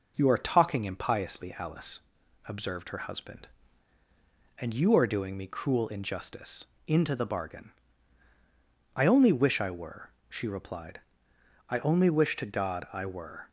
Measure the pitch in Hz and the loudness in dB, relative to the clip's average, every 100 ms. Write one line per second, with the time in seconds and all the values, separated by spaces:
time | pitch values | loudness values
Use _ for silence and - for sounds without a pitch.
0 | _ - 135 117 - 175 165 131 101 95 | _ 2 4 4 4 4 4 0 -4 -4
1 | - 110 92 - 90 - 87 - - - | 0 0 -2 -8 -12 -8 -10 -8 -10 -10
2 | _ _ _ _ - 104 101 90 - 95 | _ _ _ _ -10 -6 -6 -6 -8 -8
3 | - - - - - _ _ _ _ _ | -8 -8 -10 -18 -20 _ _ _ _ _
4 | _ _ _ _ _ - 123 110 185 214 | _ _ _ _ _ -8 -4 2 4 6
5 | 117 104 95 98 95 - 143 127 110 104 | 4 0 -2 -8 -10 -6 0 0 0 -6
6 | 95 90 - - - - - _ - 156 | -6 -8 -8 -10 -12 -12 -16 _ 0 2
7 | 160 123 113 95 80 - - _ _ _ | 2 -2 -2 -4 -6 -12 -18 _ _ _
8 | _ _ _ _ _ _ _ _ _ - | _ _ _ _ _ _ _ _ _ 0
9 | 139 269 247 131 135 - 98 87 80 98 | 4 8 6 6 2 2 -4 -6 -10 -12
10 | - _ _ - 113 98 - 87 82 - | -18 _ _ -8 -6 -6 -8 -10 -10 -16
11 | _ _ _ _ _ _ _ 123 143 175 | _ _ _ _ _ _ _ -2 2 4
12 | 180 156 156 - 107 101 98 90 - 98 | 4 4 2 0 -4 -2 -2 -4 -6 -6
13 | 95 90 80 - - | -6 -8 -12 -14 -16